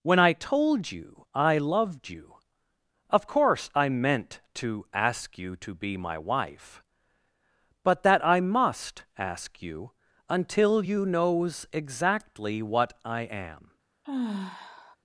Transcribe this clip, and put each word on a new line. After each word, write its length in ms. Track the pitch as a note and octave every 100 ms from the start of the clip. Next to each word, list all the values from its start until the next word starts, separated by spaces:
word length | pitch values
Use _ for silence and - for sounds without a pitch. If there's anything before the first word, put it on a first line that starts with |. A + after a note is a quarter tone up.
When 140 | D#3 F3+
I 160 | F3
told 580 | D#3+ - C#4 D4+ C#4+ E3
you 360 | F2 - - -
I 240 | C3+ D#3 D#3
loved 500 | D3 F#3+ A3 C#3+ -
you, 280 | A2 - - _ _ _ _ _ _ _
of 160 | G#3 -
course 420 | - C#4+ E3 -
I 140 | C#3+ C#3+
meant 520 | B2+ C3+ C3+ F2+ - _
to 300 | - A#2+ G#2+ -
ask 440 | G2+ A2+ A2 - -
you 180 | F#2 F#2
to 180 | -
be 200 | F2+ G2+
my 220 | F#2+ F2 D#2+
wife, 640 | D#2+ C3 E2 C#2+ - - _ _ _ _ _ _ _ _ _ _
but 180 | F#3 F3+
that 240 | G3 F#3+
I 140 | D#3+ F3+
must 640 | F3+ A3+ A3+ G2+ - - -
ask 460 | - F#2+ F2 - _
you 300 | F2 D#2 G#2+ _ _ _ -
until 560 | F3+ F3 - G#3 A3
you 240 | F#3 G3+
knows 640 | G3 E3+ F3 E3+ F3 - -
exactly 920 | D#3+ D3 A#2+ F3 G#3+ - - G#2+ G#2+
what 300 | A2 A#2 A#2+ -
I 180 | A2+ A#2
am. 500 | A2+ G#2 F2 D2+ - _ _ _ - C4+ A#3 G3+ F#3+ F#3 - - - _